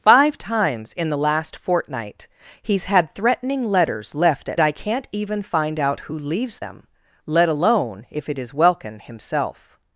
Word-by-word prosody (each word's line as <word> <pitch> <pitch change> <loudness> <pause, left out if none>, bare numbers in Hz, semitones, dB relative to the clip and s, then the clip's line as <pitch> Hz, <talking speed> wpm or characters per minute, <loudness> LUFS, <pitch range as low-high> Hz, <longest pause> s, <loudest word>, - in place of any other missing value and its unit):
Five 280 +7 +8
times 155 - -1
in 170 -2 -2
the 150 - -1
last 150 +2 +1
fortnight 130 - -4 0.3
he's 195 -3 0
had 180 -5 +3
threatening 250 +4 0
letters 175 - +1
left 155 -2 +2
at - - -4
I 155 -1 +5
can't 225 - -4
even 210 0 -4
find 155 -5 -1
out 140 0 0
who 155 - -8
leaves 170 - -2
them, - - -12 0.4
let 170 +2 +4
alone 150 - +1
if 150 0 -7
it 145 -2 -4
is 125 0 -5
Welkin 150 -10 +2
himself. 115 +1 -5
160 Hz, 165 wpm, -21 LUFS, 145-205 Hz, 0.4 s, Five